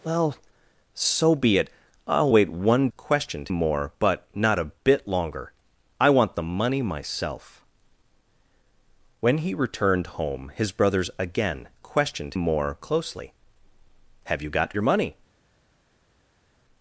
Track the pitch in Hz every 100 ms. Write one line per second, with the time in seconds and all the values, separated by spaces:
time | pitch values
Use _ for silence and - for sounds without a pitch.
0 | 160 165 156 - _ _ _ _ _ -
1 | - - 160 156 127 92 - _ _ _
2 | - 147 147 113 95 87 101 123 135 -
3 | - 143 - 76 71 90 80 73 73 _
4 | 101 87 _ 101 110 95 78 _ 127 139
5 | 101 92 82 67 58 _ _ _ _ _
6 | 135 135 107 - 82 90 120 135 113 76
7 | - - 82 65 - - _ _ _ _
8 | _ _ _ _ _ _ _ _ _ _
9 | _ _ 117 151 170 185 127 - 98 92
10 | 85 - 76 67 67 - 107 - 101 92
11 | 90 - 90 87 101 69 - _ - -
12 | 143 - 73 92 82 78 71 71 - 160
13 | 160 - 64 _ _ _ - _ _ _
14 | _ - - 78 76 78 80 104 110 202
15 | 113 - _ _ _ _ _ _ _ _
16 | _ _ _ _ _ _ _ _